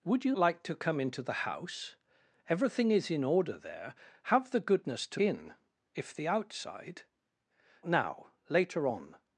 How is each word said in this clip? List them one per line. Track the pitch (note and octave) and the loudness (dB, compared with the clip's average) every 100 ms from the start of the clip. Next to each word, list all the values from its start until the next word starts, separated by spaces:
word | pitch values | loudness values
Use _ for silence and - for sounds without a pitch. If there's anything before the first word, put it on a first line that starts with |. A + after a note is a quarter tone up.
"Would | E3+ B3+ | 0 0
you | C4 A3+ | 2 4
like | F3 E3+ | 4 2
to | - D#3+ | -8 -2
come | E3 D#3 | 0 0
into | C3 B2+ | -2 -4
the | B2 A2+ - | -6 -4 -4
house? | C#2+ F3 - - - _ _ _ _ - | -6 -8 -10 -12 -16 _ _ _ _ -4
Everything | E3+ B3 - A3+ | 0 0 2 4
is | G#3 - | 4 2
in | D#3+ | 0
order | C3 F3+ E3 | 4 4 2
there. | F2 D#2+ E2 G2+ - - - | -6 -10 -10 -10 -12 -20 -14
Have | - B3 B3+ | 2 2 2
the | A#3+ | -2
goodness | - F#3+ - A#2 - | 2 2 2 -6 -6
to | - | 0
in. | F#3 G2 D#2 - _ _ _ | 0 0 -8 -20 _ _ _
If | - - | -12 -10
the | - D#3 | -6 -2
outside" | G#3+ G#3+ - - F#2+ - F3 - _ _ _ _ _ _ _ E3 | -2 -4 -10 -10 -12 -14 -16 -20 _ _ _ _ _ _ _ 0
"Now; | E3 F#2 - - _ _ | 0 0 -6 -16 _ _
later | E3 F3+ F3 C#3 | 2 2 0 0
on. | G#2 D2 - _ | -2 -10 -20 _